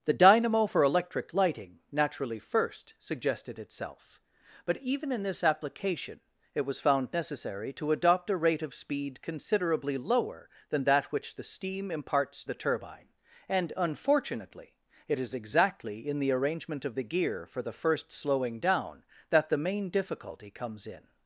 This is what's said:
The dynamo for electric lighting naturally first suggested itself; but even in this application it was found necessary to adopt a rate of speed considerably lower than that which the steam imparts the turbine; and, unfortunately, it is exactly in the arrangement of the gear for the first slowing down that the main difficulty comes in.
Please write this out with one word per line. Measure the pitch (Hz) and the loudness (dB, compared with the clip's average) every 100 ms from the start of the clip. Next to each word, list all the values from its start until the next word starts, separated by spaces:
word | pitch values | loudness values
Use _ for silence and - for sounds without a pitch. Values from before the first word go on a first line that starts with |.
The | - | 0
dynamo | 131 180 226 226 220 | 8 8 8 4 2
for | 214 175 | 2 4
electric | 143 170 175 139 - | 4 4 0 -6 -2
lighting | 175 185 127 92 90 _ | 0 0 0 -12 -18 _
naturally | 143 147 - 127 113 | 0 0 0 -4 -6
first | - 226 147 - - - | 0 0 0 -4 -16 -14
suggested | - 143 139 120 - 113 | -8 -2 -2 -2 -8 -12
itself; | 104 - 90 - - - _ _ _ - | -8 -6 -6 -10 -20 -20 _ _ _ -10
but | - 175 | -4 -4
even | 262 269 277 | -2 -4 -2
in | 240 | -2
this | 196 180 | -2 2
application | 165 151 143 - 196 170 - 85 _ _ _ | 2 2 -6 -4 -4 -2 -6 -12 _ _ _
it | - | -4
was | 135 127 | -2 2
found | 147 139 131 | 4 4 2
necessary | 170 156 139 117 101 117 | -2 -2 -2 -4 -4 -6
to | 135 151 | -4 -2
adopt | 147 175 185 - | 4 4 4 2
a | |
rate | 185 165 156 | 2 2 2
of | 151 | -4
speed | - - 143 143 131 | -6 -4 -4 -4 -6
considerably | - 156 - 208 175 160 143 135 | -8 -4 0 2 2 0 0 -4
lower | 143 247 123 82 - - _ | 2 2 2 -6 -16 -20 _
than | 147 | 0
that | 135 139 - | 4 4 4
which | 143 - | -4 -4
the | - | -6
steam | - - 190 190 196 | -4 -4 -4 -6 -4
imparts | 160 - 139 143 - | -6 0 0 0 -6
the | - | -8
turbine; | 123 147 113 92 80 _ _ _ - - | -4 -2 -2 -4 -16 _ _ _ -20 -2
and, | 190 170 | -2 -2
unfortunately, | - 170 143 - 294 - 120 95 - - _ _ _ - | -2 -2 -2 2 2 2 -8 -8 -16 -18 _ _ _ -4
it | 139 | -2
is | 120 | 0
exactly | 123 107 143 190 - 113 104 143 | -4 0 2 2 0 -10 -8 -4
in | 143 | -2
the | 135 | 0
arrangement | 127 139 160 - 147 | 2 0 -2 -6 -6
of | 131 | -6
the | 117 | -6
gear | 113 170 160 95 | -4 -2 0 -2
for | 85 131 | -6 -8
the | 117 | -8
first | - 160 151 - | -2 0 0 -2
slowing | - 143 135 123 113 | -4 0 0 0 -2
down | 170 175 92 71 _ - _ | 0 0 -2 -12 _ -20 _
that | 160 - | 2 4
the | 143 | 0
main | 165 202 190 | 0 -4 -2
difficulty | 196 190 160 101 82 101 | -2 -2 -8 -8 -12 -16
comes | - 120 107 | -10 -10 -8
in. | 110 87 _ _ | -10 -12 _ _